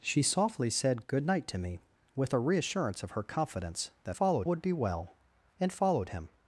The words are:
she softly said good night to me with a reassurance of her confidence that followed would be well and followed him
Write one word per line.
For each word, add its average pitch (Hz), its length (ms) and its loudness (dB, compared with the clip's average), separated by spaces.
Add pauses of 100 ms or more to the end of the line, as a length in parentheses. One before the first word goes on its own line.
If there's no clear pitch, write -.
she - 200 2
softly 180 480 2
said 123 340 2
good 143 220 0
night 185 220 0
to 95 100 -4
me 90 180 -4 (380)
with 135 160 0
a 127 80 4
reassurance 147 640 0
of 95 80 -8
her 104 120 -2
confidence 90 680 -4 (120)
that - 120 -6
followed 170 380 2
would 170 160 0
be 185 120 0
well 90 400 -2 (480)
and 185 100 0
followed 175 380 0
him 82 200 -8 (180)